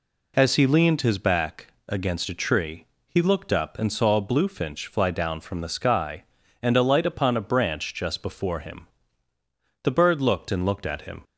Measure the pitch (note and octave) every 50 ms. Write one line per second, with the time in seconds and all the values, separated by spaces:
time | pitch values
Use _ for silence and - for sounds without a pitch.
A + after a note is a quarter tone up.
0 | _ _ _ _ _ _ _ C3+ C3+ B2+ - - C#3 C3 C#3+ E3 E3 E3+ E3 -
1 | - A#2 G#2 F#2 - G2+ F2+ E2+ D#2+ D#2 - - - - _ _ _ - G#2+ G2
2 | F2+ F#2 F2 E2+ - - F2 - - - B2 G#2 E2 D#2 D#2+ E2 - _ _ _
3 | _ _ _ F3 E3+ F#3 G3 F#3 - - - E2 D#2 - _ - A2 G#2 - -
4 | A#2+ G#2+ G#2 G#2+ G2+ G2 A#2+ C#3+ F#3 G3 - - E2+ D2+ C#2+ - - - - A2
5 | G2 F#2 E2+ F2 E2+ E2 D#2+ D#2+ - - F#2 E2+ E2 D#2+ - - - B2+ A#2 F#2
6 | D#2 D2+ D2+ - _ _ _ _ _ _ _ _ - B2 A#2+ B2+ B2 C3 C#3 D#3
7 | E3+ F3 - - C#3 B2+ A#2+ A2+ G2+ - B2+ B2+ A#2 E2+ D#2 D2+ - - - -
8 | F#2 E2 - - - F2 - - G2 F#2 E2+ D#2+ D2 D#2 - - D#2+ _ _ _
9 | _ _ _ _ _ _ _ _ _ _ _ _ _ _ _ _ - D3 B2+ E3
10 | F3 F3 E3+ C#3+ C3+ B2 G2 F2 - - G#2 F2+ F2+ F#2+ G2+ - - D#2 D2 C#2+
11 | - E2+ F2 E2 - _ _